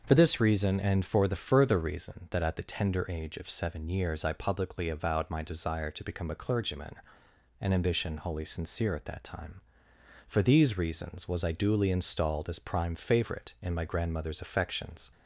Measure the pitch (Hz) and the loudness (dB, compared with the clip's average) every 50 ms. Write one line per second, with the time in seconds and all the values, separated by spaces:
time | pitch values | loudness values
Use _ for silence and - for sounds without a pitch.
0 | - - 139 135 170 156 - - 117 110 107 98 104 98 95 98 98 101 98 95 | 6 6 8 8 8 6 6 6 6 6 6 6 4 2 2 2 2 2 2 2
1 | 90 - - 107 98 95 95 - - - 135 135 139 123 110 87 80 80 80 80 | 2 4 4 4 4 4 2 -4 0 4 6 6 6 6 4 2 2 -2 -4 -4
2 | - - - - 87 - - 90 82 80 - - - - - - 104 98 90 92 | -8 -10 -12 -14 -10 -4 -2 0 0 0 -2 -2 -6 -6 -2 0 0 2 2 0
3 | - - 85 80 80 76 - - 76 - - - 87 82 - 82 80 80 90 95 | -2 -2 -4 -6 -6 -6 -8 -10 -6 -4 -2 -2 -2 -4 -4 -6 -6 -2 -2 0
4 | 92 85 78 78 - 80 80 - - 104 92 98 95 - - - 87 82 80 78 | 0 0 0 0 -2 -2 -4 -2 -2 -2 -2 -2 -4 -4 -4 -4 -4 -4 -4 -2
5 | - 85 80 78 78 - 80 80 78 - 82 80 - - 80 80 78 78 - - | -2 0 0 0 -2 -2 -4 -6 -6 -6 -8 -6 -4 -4 -4 -4 -4 -6 -8 -8
6 | - - - - 92 78 78 - - - 127 120 - - 73 73 76 - - - | -10 -10 -8 -6 -6 -6 -6 -6 -4 -2 -2 -2 -2 -4 -6 -6 -10 -12 -14 -16
7 | - - - - _ _ _ _ _ _ _ _ - 98 95 92 85 90 85 - | -20 -20 -20 -20 _ _ _ _ _ _ _ _ 0 2 2 2 2 0 0 -2
8 | - 85 78 76 - 92 78 78 80 - - - 82 - - - 113 107 85 73 | -4 -4 -8 -6 -6 -6 -4 -4 -4 -4 -4 -4 -4 -4 -2 0 0 0 -2 -4
9 | - - - - - - - 82 78 78 85 - _ _ _ _ _ _ _ _ | -6 -10 -12 -10 -12 -12 -12 -10 -12 -12 -14 -18 _ _ _ _ _ _ _ _
10 | - - - - - - - 107 92 123 139 160 156 131 101 92 85 82 80 - | -20 -20 -20 -20 -20 -2 0 2 6 6 8 8 6 6 4 0 -2 -2 -2 -4
11 | - - - 90 - - 90 85 87 85 82 - 101 101 107 104 101 95 92 90 | -6 -8 -10 -10 -6 -4 -2 0 0 -2 0 2 2 2 4 4 4 2 2 2
12 | 87 - - - 82 78 78 76 73 - 80 - - - - 87 85 85 82 - | 0 0 0 0 0 0 0 -2 -4 -4 -6 -6 -6 -4 -2 -2 -2 -2 -4 -8
13 | - - 120 117 113 - - - - - - _ - 90 87 85 82 82 - 85 | 0 2 2 2 2 0 -6 -10 -10 -16 -16 _ -6 -4 -2 -2 -4 -2 -2 -2
14 | 85 85 82 80 78 80 76 - - - - 98 87 - - - - - 82 - | -2 0 -2 -4 -4 -6 -6 -8 -10 -2 0 0 0 0 -4 -8 -8 -10 -12 -12
15 | - - _ _ _ | -14 -14 _ _ _